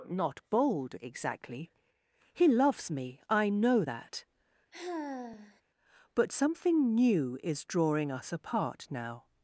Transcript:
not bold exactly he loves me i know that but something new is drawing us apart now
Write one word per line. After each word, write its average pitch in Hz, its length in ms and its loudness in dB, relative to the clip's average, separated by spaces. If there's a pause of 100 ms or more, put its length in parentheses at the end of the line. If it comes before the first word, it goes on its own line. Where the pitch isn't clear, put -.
not 170 300 -4 (100)
bold 214 520 0
exactly 123 680 -8 (640)
he 349 140 4
loves 262 420 4
me 131 400 -6
i 214 200 2
know 208 360 2
that - 400 -8 (1900)
but - 160 2
something 302 640 2
new 175 480 4
is 156 220 -4
drawing 151 460 2
us 131 200 -8
apart 165 580 -4
now 120 360 -8 (180)